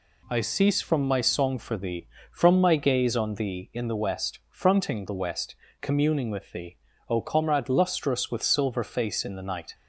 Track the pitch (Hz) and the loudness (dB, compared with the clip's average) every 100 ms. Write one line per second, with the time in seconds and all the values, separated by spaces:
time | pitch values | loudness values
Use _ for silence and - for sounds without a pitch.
0 | _ _ - 120 107 - 202 196 - 151 | _ _ -4 -4 -2 2 2 2 0 0
1 | 135 131 - - 135 131 - 104 95 87 | 2 2 0 0 0 -2 -4 -4 -4 -6
2 | - - - - 175 185 180 156 143 131 | -8 -20 -20 4 4 6 4 4 4 2
3 | 123 117 107 104 104 92 92 117 120 110 | 2 0 -2 -2 -2 -2 -6 -6 -4 -2
4 | 104 90 - - _ - 180 196 - 113 | -2 -2 -6 -10 _ 0 2 2 0 -4
5 | 98 95 90 - - - - _ - 143 | -4 -4 -4 -4 -10 -14 -20 _ -2 2
6 | 151 151 120 101 - 90 87 _ _ _ | 2 0 -2 -4 -6 -10 -10 _ _ _
7 | _ 117 - 156 156 147 123 131 180 - | _ -2 0 -2 2 0 2 2 2 0
8 | 143 123 - 117 - - 135 120 110 - | -2 -2 -4 -4 -2 0 0 -2 -4 -4
9 | 110 - - 95 95 90 - - | -4 -4 -6 -6 -6 -6 -8 -20